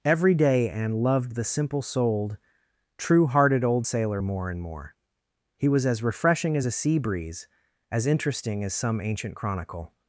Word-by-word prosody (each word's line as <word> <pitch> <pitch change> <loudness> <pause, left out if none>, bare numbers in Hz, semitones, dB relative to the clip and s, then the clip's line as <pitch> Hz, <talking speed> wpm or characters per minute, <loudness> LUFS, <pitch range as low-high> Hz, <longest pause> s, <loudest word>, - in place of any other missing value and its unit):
Every 165 +5 +5
day 135 -7 +4
Anne 110 +1 -3
loved 125 -2 +1
the 120 - -3
simple 145 +3 -2
souled, 110 -5 -1 0.6
true 170 -1 +4
hearted 140 -1 +4
old 120 -1 +1
sailor 110 -4 -2
more 95 -2 -4
and 85 0 -8
more. 80 -4 -12 0.6
He 140 - +1
was 140 -2 +2
as 120 -3 -1
refreshing 165 +7 +1
as 135 -4 0
a 125 - -1
sea 155 +7 +1
breeze, 90 - -6 0.5
as 115 +1 0
interesting 130 -8 -1
as 95 - -4
some 110 -3 -1
ancient 105 0 -5
chronicle. 85 -4 -7
120 Hz, 165 wpm, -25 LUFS, 105-140 Hz, 0.6 s, Every